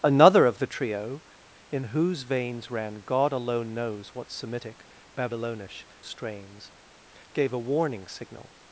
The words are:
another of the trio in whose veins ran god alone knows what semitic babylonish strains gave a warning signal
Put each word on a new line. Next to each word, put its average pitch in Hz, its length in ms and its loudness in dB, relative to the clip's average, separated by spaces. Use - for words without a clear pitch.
another 151 440 10
of 113 100 2
the 139 80 -2
trio 117 560 -6
in 135 140 -4
whose 151 400 0
veins 123 480 -4
ran 107 340 -6
god 139 260 2
alone 120 400 -2
knows 110 440 -6
what 123 160 -12
semitic 117 520 -10
babylonish 117 720 -8
strains 101 680 -12
gave 135 200 0
a 127 60 -4
warning 127 480 -2
signal - 460 -16